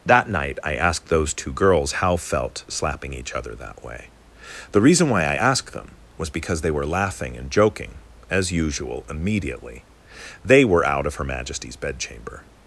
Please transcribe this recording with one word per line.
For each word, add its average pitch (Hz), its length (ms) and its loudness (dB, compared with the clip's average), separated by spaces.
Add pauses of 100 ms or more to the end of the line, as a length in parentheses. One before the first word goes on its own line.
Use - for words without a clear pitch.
That 120 240 4
night 73 340 -4
I 76 120 -4
asked 80 340 -2
those 80 240 2
two - 200 -8
girls 78 400 2
how 90 240 0
felt - 500 -6
slapping 69 460 -6
each 62 200 -12
other 58 220 -10
that 55 280 -16
way. 58 280 -16 (600)
The 101 100 6
reason 160 280 6
why 98 140 4
I 73 120 0
asked 113 420 0
them - 240 -16 (200)
was 82 120 -6
because 80 320 -4
they 80 100 0
were 71 140 -2
laughing 82 500 -4
and 64 140 -10
joking 104 500 2 (300)
as 90 220 0
usual 73 580 -2
immediately 76 760 -6 (580)
they 131 200 8
were 85 200 4
out 71 220 0
of 71 100 -4
Her 71 80 -6
Majesty's 64 520 -8
bedchamber. - 720 -10 (200)